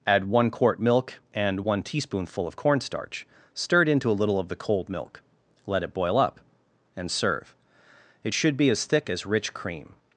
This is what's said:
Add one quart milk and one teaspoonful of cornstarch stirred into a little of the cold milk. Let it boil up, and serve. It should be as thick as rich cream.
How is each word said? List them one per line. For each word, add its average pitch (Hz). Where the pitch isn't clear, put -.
Add 101
one 117
quart 117
milk 120
and 101
one 101
teaspoonful 98
of -
cornstarch -
stirred 175
into 139
a 107
little 101
of 87
the 90
cold 98
milk. 85
Let 95
it 82
boil 92
up, 120
and 90
serve. -
It 110
should 151
be 139
as -
thick 151
as 92
rich 104
cream. 87